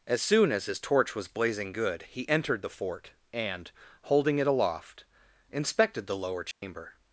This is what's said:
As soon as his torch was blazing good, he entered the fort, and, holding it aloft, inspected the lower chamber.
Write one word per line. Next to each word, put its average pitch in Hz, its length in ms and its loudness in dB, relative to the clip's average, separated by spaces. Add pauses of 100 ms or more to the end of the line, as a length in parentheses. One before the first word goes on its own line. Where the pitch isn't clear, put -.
As 123 140 0
soon 208 300 6
as 98 140 0
his 98 140 -4
torch - 360 2
was 101 120 -4
blazing 104 460 -2
good, 98 300 -2
he - 240 -8
entered 147 360 0
the 98 80 -6
fort, 92 420 -8 (220)
and, 95 360 -6 (340)
holding 143 360 2
it 139 80 2
aloft, 101 580 0 (460)
inspected 147 560 0
the 98 100 -4
lower 92 260 -4
chamber. 82 500 -12 (200)